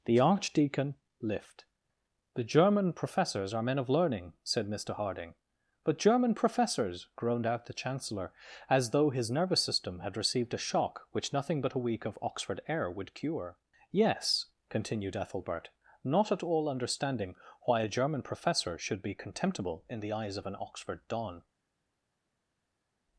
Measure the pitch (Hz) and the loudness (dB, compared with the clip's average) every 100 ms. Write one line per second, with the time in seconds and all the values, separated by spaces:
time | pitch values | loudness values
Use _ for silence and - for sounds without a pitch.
0 | - 117 143 190 - - 147 - 139 139 | 4 6 6 4 2 2 2 2 -4 -6
1 | _ _ 110 101 - - _ _ _ _ | _ _ -4 -4 -6 -20 _ _ _ _
2 | _ _ _ - 113 147 190 202 185 - | _ _ _ -6 4 6 6 6 2 0
3 | - - 180 104 98 113 117 139 123 143 | -2 0 0 0 -2 0 0 0 2 4
4 | 175 107 87 - - 123 104 104 - 104 | 4 0 -4 -12 -2 0 0 -4 -4 -2
5 | 104 87 85 - _ _ _ _ - 151 | -2 -4 -10 -14 _ _ _ _ -2 4
6 | 202 247 247 214 226 - 143 - 101 90 | 6 6 4 4 2 2 0 2 -2 -2
7 | - - 120 120 117 120 - - 127 135 | -10 -4 0 2 0 -2 -4 -8 -6 -6
8 | - 101 87 _ - - - 135 120 143 | -6 -6 -6 _ -20 -20 2 2 4 4
9 | 151 127 110 131 185 175 - - 104 90 | 4 2 0 0 2 0 0 -2 -4 -8
10 | 92 107 98 127 117 104 - 175 104 - | -6 -4 0 0 0 -4 0 0 0 -4
11 | - 107 - 139 - 156 127 131 120 110 | -6 -6 -2 -4 -2 -2 0 0 0 -2
12 | 110 - 117 - - 92 - 156 92 92 | -4 -4 -6 -6 -6 -6 -4 -2 -2 -4
13 | 95 - 143 156 87 - _ _ _ 180 | -10 -6 -4 -4 -6 -12 _ _ _ 2
14 | 214 110 - - - _ _ 113 - 113 | 4 2 0 -2 -4 _ _ -4 -2 -4
15 | 98 98 92 95 92 85 - _ _ _ | -2 -4 -4 -6 -6 -8 -8 _ _ _
16 | 127 170 214 190 170 160 151 131 120 - | 0 2 2 -2 0 0 0 -4 -4 -2
17 | 139 123 95 - - - - 117 110 - | -2 -2 -6 -8 -20 -6 2 2 2 2
18 | 139 143 - 107 - 170 - 82 - 104 | 0 0 -4 -2 0 0 -2 -6 -4 -4
19 | 104 98 104 - 190 - 90 82 - 113 | -4 -6 -10 -2 -2 -2 -4 -6 -8 -8
20 | 104 107 107 98 95 98 95 - - 87 | -4 -4 -4 -6 -8 -8 -10 -10 -10 -10
21 | _ 113 110 87 _ _ _ _ _ _ | _ -6 -6 -10 _ _ _ _ _ _
22 | _ _ _ _ _ _ _ _ _ _ | _ _ _ _ _ _ _ _ _ _
23 | _ | _